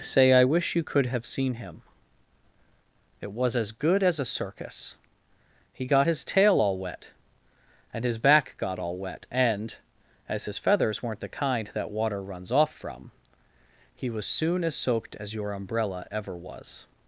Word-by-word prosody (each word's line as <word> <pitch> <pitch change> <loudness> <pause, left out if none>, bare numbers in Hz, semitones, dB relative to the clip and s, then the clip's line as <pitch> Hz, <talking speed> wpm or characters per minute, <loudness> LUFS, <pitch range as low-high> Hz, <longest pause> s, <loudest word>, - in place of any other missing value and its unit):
Say, 130 -1 +6
I 130 0 +9
wish 165 +8 +2
you 170 - +2
could 140 -3 +1
have 120 -1 -3
seen 130 +1 -1
him. 95 -9 -11 1.4
It 100 - -7
was 125 +3 0
as 110 -3 0
good 160 - +2
as 180 -5 +3
a 140 - -1
circus! - - -2 0.8
He 130 - -6
got 140 +2 +4
his 160 -4 +1
tail 200 +1 +5
all 100 -3 +2
wet, 95 -1 -9 0.8
and 115 - -5
his 120 -2 0
back 145 +4 +5
got 95 -1 -3
all 85 +1 -5
wet, 95 -1 -8
and, 115 -4 +1 0.5
as - - -2
his - - -2
feathers 110 +3 +2
weren't 110 -3 -5
the - - -5
kind 125 -7 -2
that - - -3
water 105 -2 -2
runs 95 +2 -10
off 150 +3 +4
from, 65 +1 -12 0.8
he 125 - -4
was 110 -3 -4
soon 170 +2 +1
as 165 -2 0
soaked 115 -3 -1
as 105 +1 -6
your 105 -1 -4
umbrella 100 -1 -3
ever 105 -4 -5
was. 85 +1 -9
115 Hz, 170 wpm, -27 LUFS, 105-135 Hz, 1.4 s, I